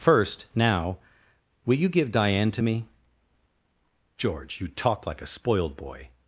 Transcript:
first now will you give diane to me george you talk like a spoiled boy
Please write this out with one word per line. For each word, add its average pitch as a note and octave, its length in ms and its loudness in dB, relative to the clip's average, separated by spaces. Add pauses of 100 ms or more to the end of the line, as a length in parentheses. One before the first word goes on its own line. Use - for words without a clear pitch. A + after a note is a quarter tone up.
first B2+ 540 2
now F#2+ 420 0 (640)
will B2+ 140 2
you E3 100 0
give E3 240 0
diane G#2 460 2
to A#2 60 0
me A2+ 260 -2 (1300)
george D#2 440 -6
you F2+ 80 -6
talk - 360 -2
like D#2+ 160 -8
a - 60 -6
spoiled F2+ 480 0
boy C2+ 360 -16 (160)